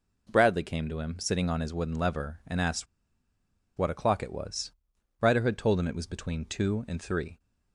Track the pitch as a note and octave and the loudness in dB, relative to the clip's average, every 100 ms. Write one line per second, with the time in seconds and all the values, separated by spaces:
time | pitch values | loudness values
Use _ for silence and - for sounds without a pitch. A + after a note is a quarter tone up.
0 | _ _ - A2 A#2 F2 E2 E2 D#2 D#2+ | _ _ 2 6 6 4 -2 -4 -2 -4
1 | D#2+ E2+ - F2+ F2+ E2 D#2+ E2+ D#2+ D#2+ | -4 -6 0 2 2 0 -2 -2 -2 0
2 | F2 D2+ D2 D#2+ - F2 F2 E2 - _ | 0 0 -6 -10 -4 -2 0 -2 -10 _
3 | _ _ _ _ _ _ _ - F2+ D#2+ | _ _ _ _ _ _ _ -2 -2 0
4 | A#2 G2+ - C#2 - - - _ _ _ | 0 0 -2 -8 -8 -8 -12 _ _ _
5 | _ _ A2+ A#2+ A#2+ A2 A2+ F#2+ E2+ - | _ _ 2 4 2 2 2 4 2 -4
6 | E2 - - D#2+ D#2 - G2 G#2+ A2+ E2+ | -8 -8 -4 -4 -6 -2 0 0 -4 -8
7 | - F2+ D2 F2 _ _ _ | -4 -4 -4 -14 _ _ _